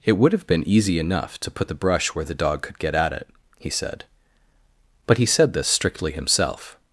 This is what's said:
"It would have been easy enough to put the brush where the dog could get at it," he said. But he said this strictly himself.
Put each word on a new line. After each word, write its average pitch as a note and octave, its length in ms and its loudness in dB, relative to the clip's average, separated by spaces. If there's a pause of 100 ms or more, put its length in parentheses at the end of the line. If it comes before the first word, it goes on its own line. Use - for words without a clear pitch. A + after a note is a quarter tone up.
"It A2 100 4
would A#2 180 4
have G#3 160 -2
been E2 200 2
easy G2+ 320 4
enough E2 420 -2
to - 100 -8
put - 180 -6
the - 60 -6
brush F2+ 340 0
where D#2+ 160 -4
the D#2 100 -6
dog D2+ 280 0
could - 160 -14
get D2+ 160 -4
at D#2+ 180 2
it," - 160 -10 (300)
he - 120 -8
said. - 360 -6 (1000)
But A#2 100 4
he B2 80 2
said C3 280 2
this E2+ 140 -2
strictly - 460 -2
himself. - 680 -2 (140)